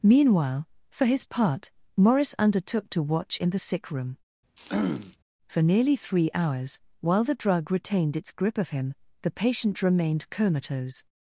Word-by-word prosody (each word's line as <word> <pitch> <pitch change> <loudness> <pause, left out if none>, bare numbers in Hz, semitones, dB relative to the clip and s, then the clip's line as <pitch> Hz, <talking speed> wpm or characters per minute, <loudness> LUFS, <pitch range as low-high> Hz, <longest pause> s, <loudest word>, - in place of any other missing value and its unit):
Meanwhile 190 - +5 0.2
for 275 - 0
his 260 +2 +3
part, 215 - -1 0.2
Morris 245 +8 +5
undertook 210 +1 +1
to 170 - 0
watch 160 +2 -2
in 175 - 0
the 195 - 0
sick 180 -3 +1
room. 130 -1 -6 1.3
For 165 - 0
nearly 240 - +4
three 170 -8 0
hours, 135 -6 -2 0.2
while 185 +7 +2
the 295 - 0
drug 180 - -1
retained 180 -4 0
its 155 - -4
grip 205 +4 -2
of 200 -6 -1
him, 135 -2 -5 0.3
the 175 - -1
patient 220 0 0
remained 165 -4 +1
comatose. 140 -10 -2
180 Hz, 150 wpm, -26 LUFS, 155-215 Hz, 1.3 s, Meanwhile